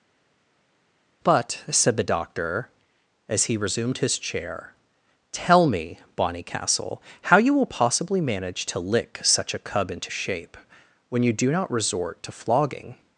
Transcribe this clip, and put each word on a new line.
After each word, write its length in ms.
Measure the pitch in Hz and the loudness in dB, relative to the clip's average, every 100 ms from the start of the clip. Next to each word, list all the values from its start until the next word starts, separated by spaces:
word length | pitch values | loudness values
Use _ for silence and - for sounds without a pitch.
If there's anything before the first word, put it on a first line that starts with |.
| _ _ _ _ _ _ _ _ _ _ _ _ | _ _ _ _ _ _ _ _ _ _ _ _
"But," 400 | 180 143 - - - | 4 4 2 -10 -2
said 260 | - 131 113 | 2 2 2
the 80 | |
doctor, 680 | 101 87 82 - 82 92 - _ _ _ _ _ - | 0 -2 -2 -6 -4 -4 -8 _ _ _ _ _ -4
as 160 | 107 | -2
he 120 | - 110 | 0 0
resumed 420 | 101 120 117 131 | -2 -2 -2 -2
his 200 | 127 - | -2 -2
chair, 560 | - 85 85 85 - _ _ _ _ _ _ | -6 -8 -8 -12 -14 _ _ _ _ _ _
"tell 360 | - - 180 165 | -8 4 6 6
me, 320 | 92 80 92 - - | 2 -4 -12 -12 -2
Bonnycastle, 880 | 90 87 - - - - - - - - | -2 -2 -8 -6 -2 -2 -4 -10 -12 -14
how 160 | - 185 | 4 6
you 160 | 240 | 6
will 120 | 285 247 | 2 0
possibly 540 | - 120 - 175 190 | 2 0 2 -2 -2
manage 460 | 147 98 92 92 - | 0 -2 -4 -6 -6
to 140 | 98 | -6
lick 400 | 90 110 - - | 0 0 -2 -4
such 320 | - - - | 0 0 0
a 60 | 101 | -8
cub 320 | - 104 95 | -2 -2 -2
into 200 | 87 - | -6 -8
shape, 480 | - - 90 85 - _ - _ _ _ | -8 -6 -6 -8 -20 _ -20 _ _ _
when 140 | 123 | 2
you 100 | 120 | 2
do 180 | 107 127 | 2 0
not 180 | 165 - | 0 -2
resort 520 | 120 104 92 85 - | -2 -2 -4 -6 -8
to 80 | - | -16
flogging?" 640 | - - 123 147 - - - _ | -10 0 2 2 -4 -12 -20 _